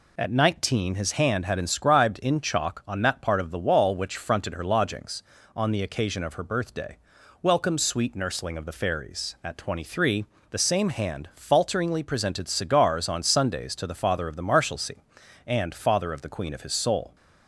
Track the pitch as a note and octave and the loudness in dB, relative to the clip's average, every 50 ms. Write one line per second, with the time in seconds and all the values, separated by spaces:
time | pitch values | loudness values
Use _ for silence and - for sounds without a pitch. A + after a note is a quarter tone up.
0 | _ _ _ - - F#2 A2+ C3 C#3+ F3 - - - - C3+ G#2+ F#2 F2+ F#2 G2 | _ _ _ -4 -4 0 4 4 4 4 4 2 -2 2 2 2 2 0 0 0
1 | G#2 - - - D3+ C#3 G#2+ F#2 F2+ G2+ G2 F#2 F2+ E2+ - - - C#3+ D3+ C#3+ | -2 -2 2 2 2 4 2 2 0 0 0 0 0 -2 -4 0 4 6 6 8
2 | A#2+ A2+ G2 - - B2+ D3 D3+ C#3+ - - F2+ D2+ E2+ - - _ - G2+ G2 | 6 4 2 -2 -2 0 0 0 0 0 0 0 0 0 -6 -8 _ -8 -2 2
3 | A2 C3 - - - - G#2 F#2+ F2+ E2 E2+ F2 F2 C3 F3+ D3+ G#2 F#2+ G2 F2+ | 2 2 0 0 0 2 2 2 0 -2 -6 -4 0 4 4 6 4 4 2 0
4 | F#2+ F#2+ - - - - A2+ G#2 - F#2 D#2+ F2 F2 F2+ G#2+ A2+ G#2 E2+ E2 - | -4 -6 -6 -12 0 0 0 0 0 -4 -8 -6 0 2 4 4 2 2 -2 -12
5 | G1+ - - - _ _ - - - _ _ A2+ A2 A2 G#2+ G2+ G2 F2+ - - | -12 -12 -14 -14 _ _ -20 -20 -20 _ _ -2 0 0 0 -2 -2 -4 -2 -2
6 | A2 G#2 F#2+ G2 E2+ D#2+ - - F2 E2 A2 B2 A#2+ - - - - - - _ | -2 -2 -2 -4 -6 -6 -6 -10 -8 -4 -4 -4 -4 -4 -8 -10 -10 -10 -14 _
7 | _ _ _ - - - - _ - F3+ F3 F3 - F#3 E3 D3 - - - B2 | _ _ _ -20 -20 -20 -18 _ 2 2 4 4 2 0 0 0 0 0 0 0
8 | A#2+ B2 - G2 F#2 F#2 - - - F2 E2 D#2+ D#2+ E2 - - G#2 F#2 E2 D2+ | -2 -2 -2 -4 -4 -4 -4 -4 -6 -6 -6 -6 -8 -8 -6 -2 -2 0 0 -2
9 | C2 - - - - - - _ - E2+ E2 - - - F2+ E2 D2+ - - E3+ | -6 -10 -10 -8 -8 -8 -10 _ -10 -10 -10 -8 -6 -4 -4 -4 -6 -6 -2 0
10 | F3+ C#3 G#2 G#2 G2+ _ _ _ _ _ - A2 - - F3 F#3 G#3+ F#3 C3+ - | 2 2 2 0 -2 _ _ _ _ _ -4 -2 0 0 2 2 0 0 0 -2
11 | G#2+ F2+ D2+ C#2 D2+ - _ - - - D3 D#3 F3+ - - F#3+ F3 E3+ E3 D#3+ | -2 -2 -4 -6 -10 -14 _ -20 2 4 4 4 4 4 -2 -2 0 0 -2 -4
12 | D3 - C#3+ A#2 G#2 G2 F2 - F2+ - - - G2 E2 C3+ D3 B2 F2 D#2+ E2 | -4 -4 -4 -2 -2 -2 -4 -4 -6 -4 -4 -4 0 2 4 6 6 4 4 0
13 | E2 - E2+ E2+ E2+ - - C#3+ C3+ B2 F2 C2 A#1+ C2+ - - - E2+ E2+ - | -2 -4 -4 -2 0 2 2 2 2 2 0 -4 -6 -8 -8 -8 -6 -8 -6 0
14 | - G2 F#2 F2 F2 E2 D2+ E2 F2 G2 B2 D#3+ - - - - - - - - | 0 0 0 0 -2 -6 -6 -6 -2 2 2 2 2 0 -6 -8 -8 -10 -10 -16
15 | _ _ _ - - - - - _ - B2 A#2 F#2 E2 - - - A#2+ G#2+ G2+ | _ _ _ -20 -20 -20 -20 -20 _ -2 -2 -2 -2 -2 -6 -2 2 2 2 2
16 | F2+ E2+ D#2+ D2 - E2 - - F#2+ D#2 C#2 C2 - C#2 - - - B2 A2 F2 | 2 -2 -6 -6 -8 -10 -8 -6 -6 -6 -6 -8 -8 -6 -4 -2 0 0 0 0
17 | - - _ _ _ _ _ _ _ | -2 -8 _ _ _ _ _ _ _